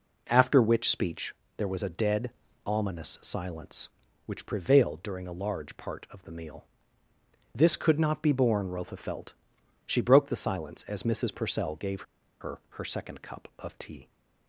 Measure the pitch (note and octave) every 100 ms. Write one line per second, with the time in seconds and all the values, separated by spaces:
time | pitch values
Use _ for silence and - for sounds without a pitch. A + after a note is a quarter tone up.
0 | _ _ - B2 B2+ C#3 A2 A#2 - -
1 | F2+ D#2+ - - _ - G2+ F#2 G2 E2+
2 | G#2 G#2 A#2+ _ _ _ - G#2+ G2+ E2+
3 | - - - G2 F2+ D#2+ D2 - - _
4 | _ _ - G2 - G#2 F2 C#3 F2+ D#2
5 | G#2 F#2 F2+ F2 G2+ F2 D2+ - - E2
6 | - E2+ - E2 D#2+ C#2+ _ _ _ _
7 | _ _ _ _ _ A2+ E3+ - - D3
8 | D#3 D3+ D3+ C3+ B2 G#2 F#2+ F2+ F2+ G2
9 | - F2 - _ _ _ _ _ - B2+
10 | A2 C#3 C#3+ A#2+ A#2 F#2 D#2 - - G#2
11 | A2+ A2+ A#2 - A2 - E2+ D#2 G2 G2
12 | - _ _ _ D2+ C#2 _ - - -
13 | - - - - - - E2+ - - D2
14 | - _ _ _